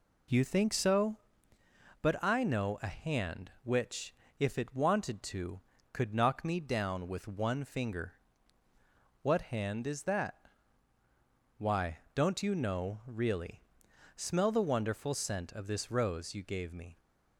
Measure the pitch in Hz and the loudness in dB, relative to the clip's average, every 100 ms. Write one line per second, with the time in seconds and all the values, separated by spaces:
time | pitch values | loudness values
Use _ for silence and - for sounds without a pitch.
0 | _ _ _ 123 131 185 214 - 190 196 | _ _ _ 2 4 2 2 2 4 4
1 | 214 220 _ _ _ _ _ _ - - | 2 -2 _ _ _ _ _ _ -20 0
2 | 151 - 185 240 - 110 98 104 98 - | 0 2 0 2 2 2 2 -2 -6 -6
3 | 160 143 90 87 92 - 117 123 113 - | -2 -2 -2 -6 -12 -12 0 0 0 -8
4 | - _ - _ 139 - 117 127 156 208 | -10 _ -20 _ 0 0 -4 2 4 4
5 | - 104 - 98 90 92 _ _ _ - | 0 -8 -6 -6 -6 -8 _ _ _ -2
6 | 117 107 120 135 165 175 143 117 98 92 | 0 4 4 4 -4 -4 0 0 0 -2
7 | 87 92 - 98 110 131 139 131 120 90 | -4 -6 -6 -2 0 0 -4 -4 -2 -4
8 | 85 - _ _ _ _ _ _ _ _ | -8 -12 _ _ _ _ _ _ _ _
9 | _ _ 135 170 - 113 101 107 123 147 | _ _ 0 0 0 -2 -2 -2 -4 -4
10 | - 202 120 - - _ _ _ _ _ | -2 -2 -2 -8 -20 _ _ _ _ _
11 | _ _ _ _ _ _ 107 101 87 78 | _ _ _ _ _ _ 0 2 0 -4
12 | _ - 165 185 202 190 110 92 92 107 | _ 0 0 0 -2 0 0 0 -2 -6
13 | 120 110 120 95 87 - _ _ - - | -10 -2 0 0 -4 -12 _ _ -20 -20
14 | - - - 175 208 226 180 120 107 107 | -20 -12 -2 2 2 2 2 2 2 -2
15 | 143 139 - 98 87 110 98 104 - 120 | -2 -4 -2 -4 -4 -8 -4 -4 0 2
16 | 110 82 80 107 90 95 87 87 85 85 | 2 0 -6 -10 -4 -4 -4 -8 -12 -18
17 | _ _ _ | _ _ _